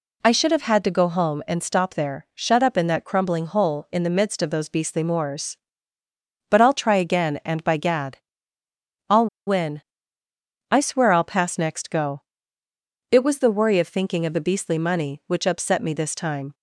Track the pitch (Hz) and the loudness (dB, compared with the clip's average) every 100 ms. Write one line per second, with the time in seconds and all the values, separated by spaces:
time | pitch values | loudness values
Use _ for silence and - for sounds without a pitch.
0 | _ _ 233 233 320 311 - 214 190 180 | _ _ 0 2 2 0 2 0 2 0
1 | 175 175 165 147 - 170 - 190 185 - | 0 0 -2 -2 -4 -6 -2 -2 -2 -4
2 | 143 139 _ - - 233 254 185 170 165 | -4 -6 _ -10 0 2 2 2 0 -2
3 | - 190 185 170 160 214 180 147 - 180 | -2 -2 0 -2 -2 0 0 -2 -6 -2
4 | 170 175 208 - 160 156 151 160 156 165 | 0 0 0 -2 -2 -2 -2 -4 -2 -4
5 | 165 170 147 147 - - _ _ _ _ | -2 -2 -4 -6 -10 -12 _ _ _ _
6 | _ _ _ _ _ 208 240 277 226 202 | _ _ _ _ _ 4 4 4 0 0
7 | 170 180 165 147 - 160 175 160 170 165 | 2 0 0 -2 -4 -4 -2 0 0 -2
8 | 139 - _ _ _ _ _ _ _ _ | -6 -12 _ _ _ _ _ _ _ _
9 | _ 208 226 _ - 190 160 147 _ _ | _ 2 2 _ -2 0 0 -6 _ _
10 | _ _ _ _ _ _ _ 247 - - | _ _ _ _ _ _ _ 2 2 2
11 | 240 175 170 202 175 - 160 - - 165 | 4 4 2 -2 -2 -2 -4 -4 -6 -4
12 | 147 139 _ _ _ _ _ _ _ _ | -4 -6 _ _ _ _ _ _ _ _
13 | _ 247 262 285 240 202 220 190 165 196 | _ 4 4 2 2 2 2 2 0 -2
14 | 190 175 165 160 151 190 - 160 165 180 | -2 -2 -2 -2 -2 -2 -2 -2 0 -2
15 | 147 143 _ 175 190 175 - 185 165 151 | -4 -8 _ -2 -2 -2 -2 -2 -2 -4
16 | 156 - 165 147 139 - | -6 -4 -6 -6 -8 -12